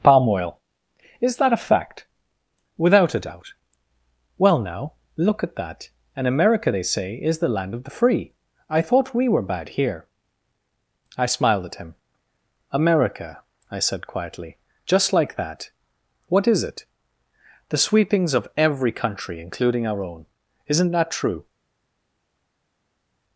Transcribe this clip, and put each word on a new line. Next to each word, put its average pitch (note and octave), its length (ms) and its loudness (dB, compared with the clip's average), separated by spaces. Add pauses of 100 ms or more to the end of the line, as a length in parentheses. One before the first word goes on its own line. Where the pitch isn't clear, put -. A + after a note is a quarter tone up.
Palm C3+ 240 8
oil. F#2 320 -2 (600)
Is A#3+ 180 0
that C4 160 2
a G#3+ 40 2
fact? - 480 -2 (720)
Without F3 380 4
a A2 60 -2
doubt. - 340 -12 (840)
Well F#3 180 6
now, G2+ 360 -6 (220)
look G3 280 0
at - 140 -8
that. - 320 -10 (260)
And C3 120 -2
America F3 440 2
they G2 140 -2
say G2 320 -4
is D#3 240 -4
the D#3 100 0
land G2 260 -4
of A#2+ 120 -8
the - 60 -14
free. G3+ 440 0 (360)
I D#3+ 120 0
thought B3 340 0
we B3+ 140 2
were C#3+ 140 2
bad F2+ 260 -6
here. G#2 360 -2 (1120)
I B2 100 0
smiled G#2+ 380 2
at F2 120 -12
him. E2 180 -14 (760)
America, C3+ 680 0 (320)
I G2+ 80 -8
said F#2 280 -4
quietly, F2 500 -10 (280)
just - 280 2
like D#3+ 240 0
that. E2 320 -10 (580)
What F#3+ 200 0
is F3 180 2
it? - 180 -12 (840)
The D3+ 80 -4
sweepings F#3 580 2
of A2+ 220 0
every C#3 340 2
country G2 500 -6
including A#2 460 -2
our G#2 160 -4
own. E2+ 220 -10 (420)
Isn't E3+ 240 0
that E3+ 200 0
true? F#2 340 -4 (1900)